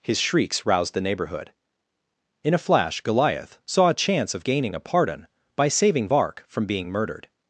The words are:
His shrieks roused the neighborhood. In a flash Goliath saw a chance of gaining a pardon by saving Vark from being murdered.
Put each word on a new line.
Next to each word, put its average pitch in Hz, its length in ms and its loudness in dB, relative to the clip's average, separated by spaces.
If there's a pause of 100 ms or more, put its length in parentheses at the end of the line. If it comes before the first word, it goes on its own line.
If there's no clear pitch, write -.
His - 180 -2
shrieks - 460 0
roused 90 280 2
the 98 80 -2
neighborhood. 90 500 -4 (920)
In 151 100 2
a 175 40 2
flash 127 440 0
Goliath 110 680 -2
saw 180 240 4
a 156 40 0
chance 165 400 -2
of 92 120 -8
gaining 127 300 -2
a 80 60 -6
pardon 104 460 -2 (300)
by 143 120 2
saving 143 400 2
Vark 101 420 0
from 110 180 -4
being 92 240 -4
murdered. 101 380 -6 (220)